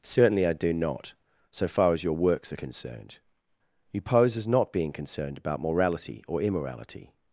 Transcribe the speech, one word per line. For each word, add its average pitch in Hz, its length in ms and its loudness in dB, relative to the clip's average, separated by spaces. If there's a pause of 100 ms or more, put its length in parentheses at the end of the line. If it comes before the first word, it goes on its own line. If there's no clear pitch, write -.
Certainly, 104 420 4
I 85 80 2
do 85 200 0
not. 80 400 -4 (380)
So - 160 -2
far 90 260 4
as 80 100 -2
your 82 120 0
works 85 380 0
are 76 40 -10
concerned 60 640 -12 (720)
you 101 120 -6
pose 120 340 4
as 110 100 -6
not 120 240 2
being 80 220 0
concerned 71 460 -8
about 73 240 -4
morality 85 640 -2
or 82 140 -2
immorality? 69 720 -6 (180)